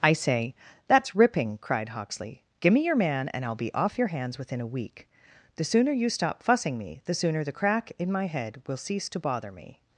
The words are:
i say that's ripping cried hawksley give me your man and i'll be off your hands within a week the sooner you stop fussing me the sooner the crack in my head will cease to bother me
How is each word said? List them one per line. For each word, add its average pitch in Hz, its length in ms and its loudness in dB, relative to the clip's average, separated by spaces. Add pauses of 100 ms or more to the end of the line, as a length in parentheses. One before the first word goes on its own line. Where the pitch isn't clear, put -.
i 156 100 6
say 127 420 0 (320)
that's 269 280 4
ripping 156 440 4
cried 113 300 -4
hawksley 110 520 -10 (180)
give 175 140 6
me 294 120 4
your 339 100 2
man 147 340 2
and 131 160 -6
i'll 113 100 -2
be 113 180 -4
off 180 260 0
your 247 80 2
hands 127 300 -4
within 127 240 -6
a 117 60 -4
week 120 400 -8 (500)
the 165 60 -2
sooner 240 280 4
you 240 180 0
stop - 320 -2
fussing 196 360 2
me 92 280 -10
the 175 80 -2
sooner 160 300 0
the 143 80 -4
crack 208 480 -2
in 180 120 -2
my 196 140 -2
head 131 400 -6
will 135 120 -4
cease - 320 -6
to 185 100 -6
bother 120 320 -4
me - 280 -18 (180)